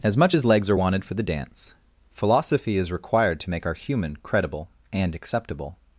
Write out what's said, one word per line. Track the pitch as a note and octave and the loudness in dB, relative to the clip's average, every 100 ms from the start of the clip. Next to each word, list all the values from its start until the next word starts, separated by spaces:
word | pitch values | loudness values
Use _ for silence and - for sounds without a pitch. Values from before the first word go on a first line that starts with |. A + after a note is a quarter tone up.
As | G#2+ G#2+ | 2 4
much | F#3 | 4
as | F3 | 4
legs | A2+ G#2+ G2+ | 4 4 4
are | |
wanted | F#2+ F#2 F#2+ | 2 4 0
for | - | -2
the | F#2+ | -6
dance, | F#2+ D#2 C2 - - - _ _ _ | -4 -4 -8 -14 -20 -20 _ _ _
Philosophy | - G#2 B2 - C#3 - G2 | -4 2 2 2 -2 0 -2
is | F2 | -2
required | F2 - A2+ G#2 D#2 | -6 0 2 2 0
to | - | -4
make | F2 | -4
our | E2+ | -4
human | D#2+ - C3+ E2 D2+ | -6 -4 -4 -4 -8
credible | - G#2+ F#2 D2+ D#2+ _ _ | -2 -2 0 -6 -12 _ _
and | G2 F#2 | -2 -2
acceptable. | D#2+ - A#2 - C#2+ C#2+ - _ | -4 -4 -6 -4 -10 -10 -12 _